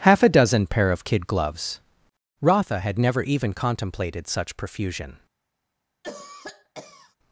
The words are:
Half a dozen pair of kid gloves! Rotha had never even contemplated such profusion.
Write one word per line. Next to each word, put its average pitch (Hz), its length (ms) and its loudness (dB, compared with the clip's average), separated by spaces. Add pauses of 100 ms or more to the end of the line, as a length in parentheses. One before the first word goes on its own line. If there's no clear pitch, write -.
Half 196 220 6
a 233 60 6
dozen 120 360 4
pair 101 240 2
of 87 140 0
kid 98 240 -2
gloves! 78 520 -4 (640)
Rotha 180 380 2
had 95 200 -4
never 123 240 2
even 135 300 -2
contemplated 92 760 -6
such - 280 -6
profusion. - 640 -8 (2000)